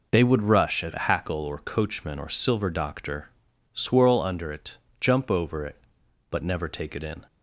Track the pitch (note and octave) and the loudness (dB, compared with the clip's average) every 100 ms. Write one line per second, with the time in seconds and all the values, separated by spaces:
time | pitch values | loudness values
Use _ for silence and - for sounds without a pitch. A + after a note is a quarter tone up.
0 | _ A2 B2 B2 G#2 G#2 D#2+ - E2+ - | _ 4 6 4 6 4 4 -2 -6 -4
1 | - F2+ - D#2 D2 C#2+ - - G#2+ - | 0 0 0 -4 -4 -8 -4 -2 -2 -4
2 | D#2 C#2+ C#2+ - - A2+ G2 E2 D2+ - | -8 -10 -8 -4 -2 0 -2 -2 -6 -6
3 | - D2 - _ _ _ _ - - B2+ | -8 -8 -10 _ _ _ _ -8 2 4
4 | B2+ A#2+ E2+ F2+ D#2+ D2+ - - _ _ | 6 4 0 -4 -6 -10 -14 -20 _ _
5 | - B2+ C3+ F#2 D#2+ D#2 D2 - _ _ | 2 2 2 0 0 -6 -8 -12 _ _
6 | _ _ _ D#2 E2 F2+ E2 - D#2 D#2 | _ _ _ -4 -2 -4 -4 -6 -8 -8
7 | D#2 D#2+ - _ | -10 -10 -16 _